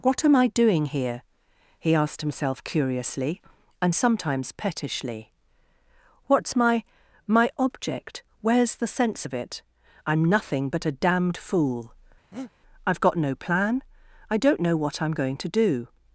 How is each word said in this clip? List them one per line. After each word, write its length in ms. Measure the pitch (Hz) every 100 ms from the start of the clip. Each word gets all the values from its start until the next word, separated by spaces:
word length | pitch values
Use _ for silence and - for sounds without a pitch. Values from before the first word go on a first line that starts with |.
"What 240 | 254 262
am 100 | 302
I 120 | 277 247
doing 400 | - 233 170 143
here?" 340 | 143 127 120 _ _ _ _ _ _
he 160 | 165
asked 280 | 160 151 -
himself 420 | 151 - 139 131
curiously, 760 | - 160 135 127 120 - 131 185 - _ _ _
and 120 | 180
sometimes 600 | 170 247 226 160 135 131
pettishly. 800 | - 202 - 135 - 127 110 - _ _ _ _ _ _ _ _ _ _
"What's 280 | 269 - 240
my 280 | 233 233 - _ _ _ -
my 220 | 226 240 -
object? 680 | 262 - - 127 - - _ _
Where's 360 | 214 247 240 -
the 120 | 226
sense 400 | - 240 -
of 80 | 139
it? 300 | 123 - - _ _ _ _
I'm 180 | - 156
nothing 460 | 165 208 - 135 135
but 160 | 165
a 60 | 160
damned 480 | 135 180 180 180 170
fool. 560 | - 185 143 120 113 - _ _ _ 208 254 _ _ - -
I've 120 | 175
got 160 | 185 175
no 200 | 143 131
plan. 480 | - 175 208 254 - - - - -
I 60 | 220
don't 220 | 269 -
know 160 | 170 165
what 240 | 147 -
I'm 140 | 156
going 240 | 151 135 135
to 120 | 180
do." 400 | 220 220 127 117 _ _